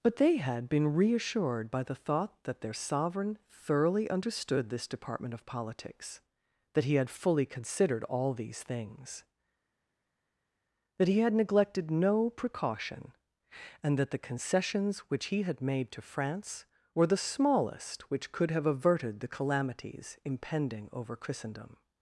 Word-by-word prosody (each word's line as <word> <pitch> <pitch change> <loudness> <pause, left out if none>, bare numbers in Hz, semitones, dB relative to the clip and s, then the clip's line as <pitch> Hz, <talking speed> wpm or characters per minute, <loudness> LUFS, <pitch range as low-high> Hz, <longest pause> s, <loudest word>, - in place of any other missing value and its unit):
But 235 -1 +5
they 310 +4 +6
had 120 - -3
been 150 +2 +3
reassured 185 - +2
by 130 +2 -1
the 135 +1 -6
thought 155 +10 -2
that 130 - -6
their 110 0 -6
Sovereign 175 - -1
thoroughly 170 +9 +2
understood 185 - -1
this 120 +1 -4
department 125 -1 -7
of 115 - -11
politics, 115 -3 -9 0.5
that 155 -3 +3
he 145 +2 +3
had 130 -3 +3
fully 155 -1 +2
considered 125 - 0
all 130 +1 0
these 115 -3 -8
things, 120 +1 -9 1.7
that 185 -1 +5
he 195 +3 +5
had 230 0 +5
neglected 205 -5 +3
no 200 +8 +4
precaution, 240 +1 -5 0.7
and 145 -2 +2
that 140 - +1
the 135 - -1
concessions 190 - 0
which 140 - -1
he 200 +1 0
had 165 -7 -3
made 130 -2 -1
to - - -11
France 145 - -5 0.3
were 170 +1 +6
the 195 - +4
smallest 280 +6 +1
which - - -4
could 170 -1 +1
have 160 -1 0
averted 135 -7 +2
the 125 - -5
calamities 135 -2 -3
impending 130 -5 -4
over 120 -1 -8
Christendom. 115 -2 -9
145 Hz, 145 wpm, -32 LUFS, 125-195 Hz, 1.7 s, they